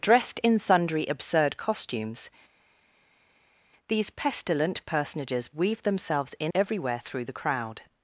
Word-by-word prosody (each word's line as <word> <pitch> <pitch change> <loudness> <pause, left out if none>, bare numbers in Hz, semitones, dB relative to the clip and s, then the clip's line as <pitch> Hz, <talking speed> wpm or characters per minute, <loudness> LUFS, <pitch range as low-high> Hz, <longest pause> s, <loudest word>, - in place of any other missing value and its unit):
Dressed 235 +3 +5
in 230 -1 +5
sundry 175 -6 +3
absurd 145 0 +1
costumes, 115 - -3 1.6
these 215 -2 +1
pestilent 180 - 0
personages 140 -5 -2
weave 195 +8 0
themselves 165 -9 -1
in 155 +2 -2
everywhere 185 - 0
through 125 -3 -6
the 135 - -9
crowd. 115 -6 -3
160 Hz, 110 wpm, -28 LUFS, 135-205 Hz, 1.6 s, Dressed